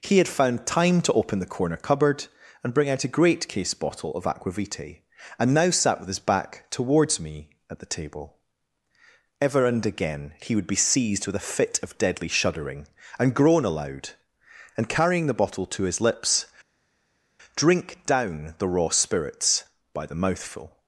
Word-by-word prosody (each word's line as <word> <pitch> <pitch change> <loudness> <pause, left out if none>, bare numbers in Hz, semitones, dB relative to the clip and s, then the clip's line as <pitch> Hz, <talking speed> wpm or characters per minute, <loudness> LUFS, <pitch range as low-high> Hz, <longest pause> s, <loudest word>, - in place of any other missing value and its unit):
He 200 0 +2
had 180 - +6
found 125 -3 0
time 175 +1 +3
to - - +3
open 110 -2 0
the 90 - -5
corner 85 -3 -4
cupboard 145 0 +1 0.4
and 120 - -4
bring 145 +1 +2
out 135 0 -1
a 135 -2 -5
great 165 +2 +4
case 95 -4 -3
bottle - - -7
of - - -6
aqua 95 - -4
vitae, 100 +2 -8 0.4
and 120 +4 +2
now 160 +4 +5
sat 175 - +3
with - - -15
his 95 -1 -4
back 100 - -2
towards 150 +4 +2
me 75 -1 -13 0.2
at - - -13
the - - -16
table. 75 - -9 1.0
Ever 140 -2 +3
and 120 -3 0
again 75 -8 -5
he 120 - -3
would 100 -5 -2
be 100 - -2
seized 105 -1 +3
with 100 - -4
a 100 - -6
fit - - 0
of - - -12
deadly - - -1
shuddering 70 +1 -2 0.3
and 125 +1 +2
groan 160 +2 +5
aloud, 70 -4 -6 0.6
and 110 -1 -3
carrying 170 0 +2
the 130 - +1
bottle 95 -4 -2
to 95 - -5
his 90 -2 -1
lips, - - +2 1.1
drink 175 +2 +2
down 80 - -1
the 95 - -1
raw 90 -2 0
spirits - - +2 0.3
by - - -7
the - - -12
mouthful. 95 0 -5
115 Hz, 175 wpm, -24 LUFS, 90-145 Hz, 1.1 s, had